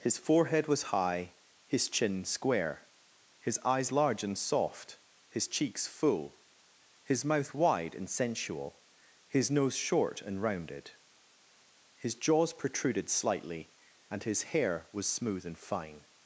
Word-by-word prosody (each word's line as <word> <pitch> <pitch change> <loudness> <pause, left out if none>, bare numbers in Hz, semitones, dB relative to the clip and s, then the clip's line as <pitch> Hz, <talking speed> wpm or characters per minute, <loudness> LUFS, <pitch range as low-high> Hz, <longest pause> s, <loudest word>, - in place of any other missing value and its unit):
His 120 -2 +2
forehead 160 -1 +4
was 145 -1 +1
high, 90 -1 0 0.3
his - - +2
chin 95 -2 0
square, - - 0 0.5
his - - -1
eyes 130 0 +2
large 145 -6 +3
and 100 -1 -3
soft, 100 0 -1 0.3
his - - -1
cheeks - - -1
full, 70 -2 -1 0.6
his 135 -2 +1
mouth 150 -1 +1
wide 135 - +2
and 95 - -9
sensual, 115 - -3 0.5
his 135 0 +2
nose 140 -3 +3
short - - +1
and 95 -1 -6
rounded. 85 -10 -4 1.0
His 120 -1 -4
jaws 160 +6 +4
protruded 140 -5 -2
slightly 80 -2 -1 0.4
and - - -7
his - - +1 0.2
hair 80 0 0
was 100 -1 -4
smooth 100 -3 -1
and 85 -1 -9
fine. 75 -2 -8
115 Hz, 135 wpm, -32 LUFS, 90-140 Hz, 1.0 s, forehead